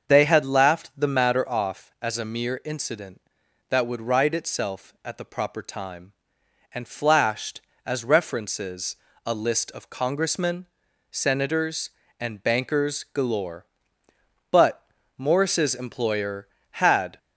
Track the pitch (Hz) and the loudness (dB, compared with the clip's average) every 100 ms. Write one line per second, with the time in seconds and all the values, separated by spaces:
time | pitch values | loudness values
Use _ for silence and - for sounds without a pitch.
0 | _ 143 147 160 135 135 139 165 - - | _ 6 8 4 4 4 4 4 -6 -4
1 | 143 135 123 123 123 117 98 95 - _ | -2 2 2 0 -2 -2 -2 -6 -18 _
2 | 117 113 110 117 120 127 147 151 - 104 | -6 -6 -6 -6 -6 -6 -8 -8 -8 -8
3 | 98 87 _ _ _ _ _ 131 120 117 | -10 -16 _ _ _ _ _ -2 0 -6
4 | 113 127 151 160 - - 107 95 - _ | 0 2 2 -2 -6 -4 -4 -6 -14 _
5 | 123 - 113 - 107 110 - 110 95 87 | -14 -12 -12 -6 -6 -6 -10 -10 -10 -12
6 | 92 _ _ _ _ _ _ 123 120 - | -18 _ _ _ _ _ _ -12 -12 0
7 | 147 156 117 107 - - _ _ - 123 | 4 4 4 -2 -12 -14 _ _ -6 -6
8 | 113 156 - 120 107 - 95 92 - - | 4 2 2 -6 -6 -8 -8 -8 -10 -12
9 | _ _ 113 110 113 113 - 123 - - | _ _ -6 -2 0 -2 -4 -12 -16 -4
10 | 127 139 160 - 175 175 180 _ _ _ | -4 -2 -4 -2 -4 -4 -12 _ _ _
11 | _ - 143 135 135 160 160 160 - _ | _ -4 -2 0 0 -2 -2 -6 -12 _
12 | _ _ 120 104 117 120 127 147 147 143 | _ _ -8 -2 0 0 0 0 0 -4
13 | - - 127 107 90 85 _ _ _ _ | -6 -4 -2 -2 -4 -10 _ _ _ _
14 | _ _ _ _ _ 175 139 - _ _ | _ _ _ _ _ 6 6 4 _ _
15 | _ - 135 180 190 - 147 - 127 - | _ -6 2 2 2 0 0 -2 -8 -2
16 | 117 107 101 101 - _ _ - 180 120 | -2 0 -4 -8 -14 _ _ 2 4 4
17 | 92 - _ | 0 -10 _